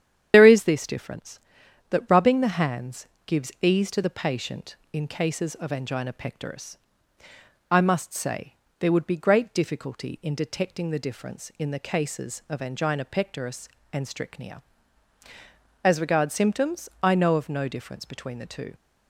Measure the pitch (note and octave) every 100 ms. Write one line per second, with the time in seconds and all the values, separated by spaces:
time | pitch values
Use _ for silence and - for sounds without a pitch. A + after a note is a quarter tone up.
0 | _ _ _ G#3+ A3 A3 - D3+ - C3+
1 | - E3+ - - _ _ - _ _ F3
2 | - F3+ G#3 B3+ B3 F3 D3 A#2+ B2+ B2
3 | - _ - D#3 C3 - F3+ F#3+ G3+ -
4 | F#3 - D#3+ B2+ - B2+ - - _ D#3
5 | D3 - E3 - E3 - D#3 C#3 B2+ C3
6 | B2+ - - _ - - - - _ _
7 | _ _ - - - _ _ F3+ F#3 F3+
8 | - - - A#2 - _ _ _ F3 E3+
9 | D#3+ F3 G3 G#3 A#3 - D#3+ C#3+ C#3 -
10 | - - D#3+ D3 D3+ - F#3 - E3+ D3+
11 | C3 - - - - - D3 C#3+ - F3
12 | D3 - B2 - - C#3+ C3 C3 D#3 D3
13 | C3 F#3+ G3 - B2 - - _ _ D3
14 | C3+ - - - A2+ - _ _ _ _
15 | _ _ - - - _ _ _ F#3+ D#3+
16 | D#3+ D#3+ D3+ - G#3 G#3 C#4+ F4 - _
17 | F#3 F#3 F3 D#3+ C#3+ C#3 C3+ A#2+ - C3+
18 | - C3 C3 A#2+ A#2+ - B2+ - _ _